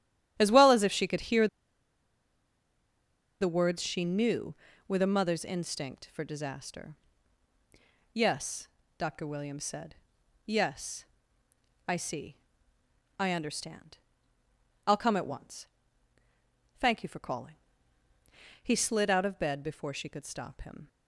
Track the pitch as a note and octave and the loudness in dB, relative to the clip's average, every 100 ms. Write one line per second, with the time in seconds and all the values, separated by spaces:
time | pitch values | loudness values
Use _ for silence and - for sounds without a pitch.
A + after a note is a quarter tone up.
0 | _ _ _ - G#3 B3 C#4 A#3+ G3 - | _ _ _ 0 6 10 10 8 4 0
1 | F#3+ F3+ - A3+ G#3+ _ _ _ _ _ | -2 -2 0 2 2 _ _ _ _ _
2 | _ _ _ _ _ _ _ _ _ _ | _ _ _ _ _ _ _ _ _ _
3 | _ _ _ _ F#3 E3+ F3 F3 - - | _ _ _ _ 0 2 2 0 -4 -2
4 | F3 F#3 A#3 D#3 - - - - - F#3+ | 0 2 2 0 -4 -12 -20 -20 -2 2
5 | F#3+ G3+ F3 E3 - F3+ E3+ - C#3 - | 4 2 2 -2 -2 -6 -6 -8 -8 -10
6 | - - D#3 D3 C#3+ C3+ - - - D3+ | -14 -10 -8 -6 -8 -8 -12 -14 -16 -20
7 | _ _ _ _ _ _ _ - _ _ | _ _ _ _ _ _ _ -20 _ _
8 | _ A3 A3 C#3+ - - - _ _ _ | _ 2 2 2 -6 -10 -14 _ _ _
9 | D#3+ - D3+ D3 C#3+ C#3+ - D3+ D#3+ - | -6 -4 -8 -6 -8 -8 -8 -10 -14 -20
10 | _ _ _ _ - G#3+ E3 C3+ - - | _ _ _ _ -2 0 0 -2 -12 -12
11 | - _ _ _ _ _ _ _ - F3 | -16 _ _ _ _ _ _ _ -6 -4
12 | - D#3 C3 - _ _ _ _ _ _ | -4 -8 -10 -18 _ _ _ _ _ _
13 | _ - F#3+ F3 D3+ - D#3+ D#3 - - | _ -4 -2 -2 -4 -8 -12 -16 -20 -20
14 | _ _ _ _ _ _ _ _ - G#3 | _ _ _ _ _ _ _ _ 0 2
15 | A#3 G3+ C#3+ C3 - - - _ _ _ | 4 2 -2 -10 -12 -18 -18 _ _ _
16 | _ _ _ _ _ _ _ _ B3+ A3 | _ _ _ _ _ _ _ _ 0 0
17 | - - - B2+ C3+ D#3 _ _ _ _ | -6 -10 -8 -8 -8 -20 _ _ _ _
18 | _ _ _ - - - - A#3 - A3 | _ _ _ -20 -20 -12 0 0 2 2
19 | G#3 F#3 G3 F#3 D#3 C#3+ D3 - D3 C#3 | 4 2 2 0 -2 -2 -6 -8 -8 -8
20 | D3 D3 - - B2+ - - - D3+ _ | -10 -12 -12 -12 -12 -12 -14 -14 -18 _